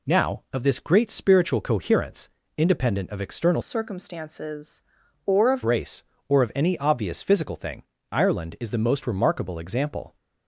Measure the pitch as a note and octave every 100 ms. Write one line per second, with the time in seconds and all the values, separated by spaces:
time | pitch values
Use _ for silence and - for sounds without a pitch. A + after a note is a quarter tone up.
0 | - F3 E2 G#2 _ C3 C3+ - - F#3+
1 | A#3+ - - F#3+ - A#2 - G#2+ - A3
2 | C#2+ - - _ _ - E3+ F3 B2+ G2
3 | F#2 G2+ G2 - E3+ D3+ - A3+ A3 F#3
4 | - E3 D#3 - D#3 D3+ D3+ - _ _
5 | _ _ - G3 A#3 C4 A2+ A#2 - -
6 | _ _ _ C#3 A#2 C#3 E3 F3+ C#3+ C#3
7 | G2 E2 - G3 - E2 D#2+ A#1 _ _
8 | _ A2 F#3+ G#2+ E2 - A2+ A2 A2+ C#3+
9 | - F#2+ B2 E3+ F#2 E2 E2+ A2+ D3 -
10 | - _ _ _